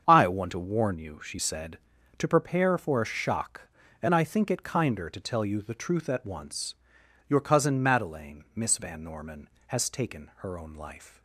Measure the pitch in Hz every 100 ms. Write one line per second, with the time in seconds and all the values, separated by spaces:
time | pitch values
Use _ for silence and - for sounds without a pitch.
0 | - 165 92 95 90 90 92 107 107 82
1 | 78 73 - 87 - 80 80 82 _ _
2 | _ _ 165 165 - 175 185 175 - 127
3 | 110 - - 92 - - - _ - _
4 | - 170 156 214 208 180 - 175 156 101
5 | 82 101 - 117 104 104 98 117 - 175
6 | 156 123 104 82 73 - - - _ _
7 | _ _ _ 143 - 151 143 135 131 123
8 | 95 78 73 76 - 110 110 - 87 80
9 | 80 78 78 76 73 _ _ 127 - -
10 | 117 76 71 - 98 87 80 76 73 76
11 | - _